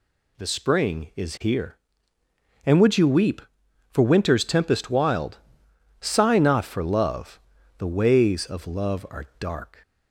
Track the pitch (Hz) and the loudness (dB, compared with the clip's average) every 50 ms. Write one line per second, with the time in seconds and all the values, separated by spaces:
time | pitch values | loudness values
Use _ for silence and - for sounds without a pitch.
0 | _ _ _ _ _ _ _ _ 98 - - - _ 131 147 185 156 101 80 80 | _ _ _ _ _ _ _ _ -10 -8 -8 -6 _ -2 0 0 0 -2 -4 -6
1 | 80 - _ - 95 85 - - - 110 123 120 80 78 - _ _ _ _ _ | -10 -12 _ -8 -8 -8 -8 -6 -4 -4 -2 -4 -6 -10 -16 _ _ _ _ _
2 | _ _ _ _ _ _ _ _ _ _ _ _ _ 135 147 170 208 220 208 - | _ _ _ _ _ _ _ _ _ _ _ _ _ 2 4 6 6 4 4 4
3 | 170 143 131 160 214 170 - - - _ _ _ _ _ _ _ _ _ _ - | 2 4 4 2 2 2 -2 -6 -14 _ _ _ _ _ _ _ _ _ _ 0
4 | 123 113 160 196 202 - 135 110 - - - 165 160 - 135 - - - 123 131 | 2 4 4 4 4 4 2 2 0 -2 -2 -2 0 0 -2 -2 -2 -4 -2 0
5 | 151 160 123 87 73 62 - _ _ _ _ _ _ _ _ _ _ _ _ _ | 0 0 -2 -2 -4 -8 -12 _ _ _ _ _ _ _ _ _ _ _ _ _
6 | - - - - 208 226 233 202 151 143 139 120 - - - 98 85 80 98 110 | -10 -4 0 0 2 4 4 4 4 4 2 0 -2 -4 -6 -6 -4 -2 0 0
7 | 107 76 64 - - - - _ _ _ _ _ _ _ _ _ 98 87 85 95 | -2 -2 -4 -8 -14 -16 -20 _ _ _ _ _ _ _ _ _ -8 -6 -4 0
8 | 107 117 131 127 120 104 95 85 - - - 90 - 85 85 98 101 101 98 92 | 2 4 4 4 4 2 0 -4 -6 -10 -12 -12 -10 -8 -6 -4 -4 -4 -4 -6
9 | - - - - 71 _ _ _ - 87 85 - - _ _ _ _ _ _ _ | -8 -12 -14 -14 -14 _ _ _ -10 -8 -8 -10 -12 _ _ _ _ _ _ _
10 | _ _ | _ _